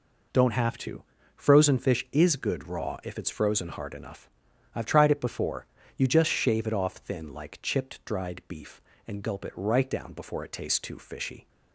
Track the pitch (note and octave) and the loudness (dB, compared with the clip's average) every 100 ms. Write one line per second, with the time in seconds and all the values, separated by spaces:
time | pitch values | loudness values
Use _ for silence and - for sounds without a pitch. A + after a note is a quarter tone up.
0 | _ _ _ C3 B2+ A2+ A#2 - - - | _ _ _ 4 4 4 0 -2 -10 -10
1 | - _ _ _ - C#3+ D3 C3 C3 A#2+ | -14 _ _ _ 6 8 8 4 2 0
2 | - D3 F3 C3+ A2 F2 E2+ F2 D2+ - | 0 2 2 2 -2 -4 -4 -4 -4 -6
3 | A2+ - - - G#2 G#2 F2 - C#2+ C#2+ | -8 -6 -8 0 0 0 -4 -8 -8 -10
4 | C#2+ D2+ _ _ _ _ _ A2 A2 D#3 | -12 -16 _ _ _ _ _ -8 2 4
5 | D3+ C#3 A#2+ - F2 C2+ - _ - - | 6 2 -2 -2 -4 -4 -10 _ -20 -2
6 | C3 D#3 D#3+ - C3 A2 G#2+ G#2 F#2 - | 2 4 2 0 2 0 0 0 -2 -4
7 | - F2+ D#2 C#2 D2+ - - C3+ C3 - | -8 -8 -8 -10 -12 -10 -4 -4 -4 -16
8 | - G2 F#2 F2 _ D#2+ D2 - _ _ | -6 -4 -4 -8 _ -6 -6 -20 _ _
9 | - G#2 A2 G2 - - G2+ B2 C3 G2+ | -10 -6 -4 -4 -6 -2 2 2 2 -4
10 | - D#2+ - E2 D2 - D2 - - - | -6 -12 -6 -6 -6 -8 -2 -4 -4 -12
11 | - - - - _ _ _ | -12 -10 -8 -10 _ _ _